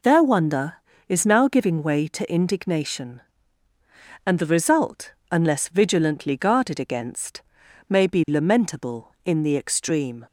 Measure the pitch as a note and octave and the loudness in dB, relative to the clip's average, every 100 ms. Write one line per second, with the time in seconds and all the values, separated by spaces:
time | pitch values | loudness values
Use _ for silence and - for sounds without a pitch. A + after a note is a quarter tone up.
0 | B3 D#4 C#4+ G#3 D#3 C#3+ D3 - _ _ | 6 4 6 4 2 0 -4 -10 _ _
1 | _ F3+ G#3 G#3+ C4+ C4 G3 D#3+ D3+ D3 | _ -2 4 4 4 2 0 -2 0 -2
2 | D#3 - F#3 E3+ F3+ F#3+ - D#3+ C#3+ - | -2 -6 -2 0 0 -2 -2 -4 -4 -10
3 | B2 B2 _ _ _ _ _ _ _ _ | -12 -16 _ _ _ _ _ _ _ _
4 | - - - F3+ D#3 E3 E3 D#4 A#3+ - | -20 -6 -2 0 2 0 4 2 2 -6
5 | - _ _ F3 E3 C#3+ - F3+ G#3 F3+ | -20 _ _ 0 2 0 -2 0 2 2
6 | D#3 D3 - C#3 F#3+ B3 B3 D3 C3 B2 | 0 -2 -6 -2 0 0 0 -6 -6 -6
7 | A#2+ - - - _ _ _ - _ F#3+ | -8 -12 -14 -16 _ _ _ -20 _ 0
8 | F#3+ F3+ D#3 D3 E3 A#3+ G3+ D3 B2 A#2 | 2 0 0 0 2 2 0 -6 -10 -10
9 | - _ - D#3+ D3+ C#3+ - - - D#3+ | -14 _ -4 -2 0 -2 -4 -6 -2 -4
10 | C3+ A#2+ A#2 | -4 -10 -18